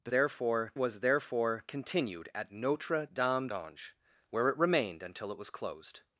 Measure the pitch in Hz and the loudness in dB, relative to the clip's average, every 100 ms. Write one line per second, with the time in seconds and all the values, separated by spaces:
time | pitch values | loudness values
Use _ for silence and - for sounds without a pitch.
0 | - 127 143 - 120 113 113 - 127 107 | 2 2 2 2 0 2 0 -2 -2 0
1 | 123 139 - 120 113 113 - 139 131 180 | 2 2 2 0 2 0 -6 -10 -2 -2
2 | 120 85 82 101 107 101 127 147 - 156 | 0 -6 -10 -10 -10 -4 -2 -2 0 -2
3 | 151 - 127 131 131 98 80 76 - _ | -2 -2 0 0 -2 -6 -8 -14 -20 _
4 | _ _ _ 110 127 143 170 170 107 82 | _ _ _ 4 4 4 4 6 4 -6
5 | 90 92 104 101 101 - 101 76 - - | -10 -8 -6 -6 -8 -6 -6 -6 -14 -20
6 | _ | _